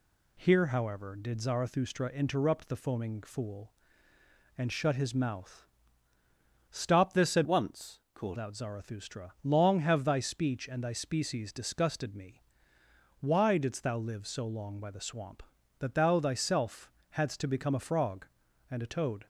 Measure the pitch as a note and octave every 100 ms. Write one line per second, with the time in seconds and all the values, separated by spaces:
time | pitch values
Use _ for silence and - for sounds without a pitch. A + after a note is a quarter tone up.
0 | _ _ _ - - F#3 E3 B2 A2+ G2+
1 | G2 G2+ A2+ A2+ A#2 B2 B2 C3+ B2+ -
2 | C3 C#3 C#3+ C#3 D3 D#3+ - A#2+ - A#2+
3 | A2+ A2 - - G#2+ G2+ G#2+ _ _ _
4 | _ _ _ _ _ - B2 - D#3+ C3
5 | C3 B2+ B2+ G2+ F#2+ - _ _ _ _
6 | _ _ _ _ _ _ _ - - E3+
7 | F3+ F#3 E3+ F3 D3+ F3 G2 - - -
8 | _ - G#2 G#2 G#2+ G#2 A2 G2+ - G#2+
9 | - G#2+ F#2 - C#3 D3 F3+ G3 D3+ D#3+
10 | C#3+ C#3 - - D#3 B2+ - B2+ A#2+ A2+
11 | - D#3+ - A#2+ G#2+ - - - E3 -
12 | A#2 G2+ F#2 - _ _ _ _ _ _
13 | _ _ C3+ E3+ G#3+ F#3 C3+ - C3 A#2
14 | A2+ A2 G#2 - A2+ A2 G2+ G2+ G#2 F#2+
15 | - A#2 F#2+ G#2+ - _ _ _ C3+ D#3
16 | D#3+ F3 D3 B2+ - F3+ A2+ - - _
17 | _ - D3+ - C#3+ C3 D3 C3+ - E3
18 | A#2+ F#2+ - _ _ _ _ B2 A#2 -
19 | D3+ G#2